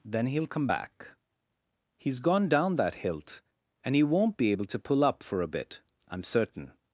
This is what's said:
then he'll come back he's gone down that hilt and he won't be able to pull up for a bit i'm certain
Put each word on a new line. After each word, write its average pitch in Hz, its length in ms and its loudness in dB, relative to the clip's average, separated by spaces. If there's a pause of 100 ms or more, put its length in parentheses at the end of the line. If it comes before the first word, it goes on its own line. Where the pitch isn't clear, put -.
then 113 240 -2
he'll 151 200 -2
come 151 200 -2
back - 500 -6 (800)
he's 131 220 -4
gone 180 300 2
down 165 260 4
that 101 200 2
hilt - 460 -6 (420)
and 135 120 -2
he 147 80 6
won't 190 340 2
be 107 140 2
able 101 160 0
to 110 120 -6
pull 139 260 0
up 135 200 0
for 95 180 -4
a 85 60 -2
bit 76 340 -8 (260)
i'm 90 160 -8
certain 90 520 -4 (200)